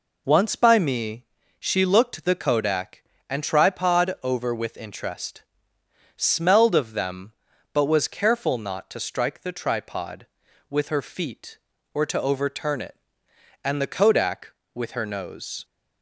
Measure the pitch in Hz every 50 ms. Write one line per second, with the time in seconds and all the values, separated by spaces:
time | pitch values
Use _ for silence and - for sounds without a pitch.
0 | _ _ _ _ _ 135 147 175 214 214 - - - 233 233 220 175 143 127 120
1 | 113 107 107 120 _ _ _ _ _ _ _ _ - - - 190 185 185 185 220
2 | 254 - - - _ 180 180 180 - 147 123 113 104 104 95 92 95 _ - _
3 | _ _ _ _ _ _ 135 147 147 - - 147 160 196 196 - 180 180 175 175
4 | 180 180 - _ - 131 127 120 120 123 120 110 113 113 _ - 113 107 101 -
5 | - 95 90 - - - _ - _ _ _ _ _ _ _ _ _ _ _ _
6 | _ _ _ - - - - - 165 175 196 220 233 233 180 156 123 110 110 107
7 | 95 92 92 92 92 110 _ _ _ _ _ _ _ _ _ 147 143 147 160 156
8 | - - - - 202 220 240 - - 165 135 117 107 101 92 95 - _ - 113
9 | - - _ - 120 131 _ - _ 180 175 - - 139 117 110 - - - 95
10 | 87 90 90 92 110 _ _ _ _ _ _ _ _ _ 139 147 147 - 156 143
11 | - - - - 175 135 - _ - - - _ _ _ _ _ _ _ _ 147
12 | 151 - - 151 110 139 139 131 139 139 _ - - 151 147 127 92 - - _
13 | _ _ _ _ _ _ _ _ _ _ _ _ _ 139 143 143 139 - - -
14 | 196 220 196 123 95 90 95 _ - - _ _ _ _ _ 120 120 - - 123
15 | 110 104 104 98 92 90 90 87 - - - - - _ _ _ _ _ _ _